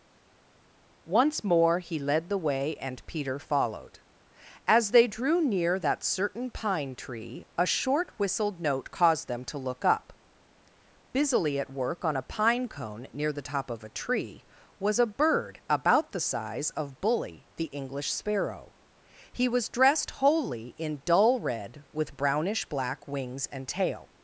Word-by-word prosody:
Once 250 - +3
more 170 -3 +4
he 175 -2 -5
led 150 +3 0
the 200 - +1
way 145 -3 -1
and 130 -2 -8
Peter 140 -4 -4
followed. 120 - -2 0.7
As 220 -2 +6
they 240 0 +9
drew 270 +10 +1
near 190 - +2
that - - 0
certain 225 +6 -1
pine 160 - -2
tree, 120 -1 -10
a 175 - +4
short 280 - +1
whistled 200 -1 0
note 140 -5 -2
caused 165 -4 +3
them 125 +1 -5
to 145 - -6
look 130 -2 -5
up. - - +2 1.0
Busily 250 - +2
at 140 - -4
work 135 +6 -4
on 155 -3 +1
a 135 - -1
pine 235 - +1
cone 125 - -10
near 150 +1 -1
the 145 0 -7
top 135 -1 -4
of 115 -2 -7
a 110 - -11
tree 250 - -3 0.3
was 210 +3 +1
a 240 - +7
bird 295 +9 +1
about 310 - +4
the 180 - -4
size 115 +1 -1
of 140 -4 -7
Bully 225 +4 -1
the 165 - -2
English 140 -1 -5
Sparrow. 210 -1 -3 0.6
He 250 0 +1
was 245 -2 0
dressed 265 +5 +4
wholly 270 - +1
in 155 -2 -6
dull 215 +9 +5
red 120 - -6
with 155 -2 -4
brownish 150 +10 0
black 135 0 -4
wings 135 -1 -4
and 135 -1 -10
tail. - - -2
160 Hz, 155 wpm, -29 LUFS, 135-215 Hz, 1.0 s, they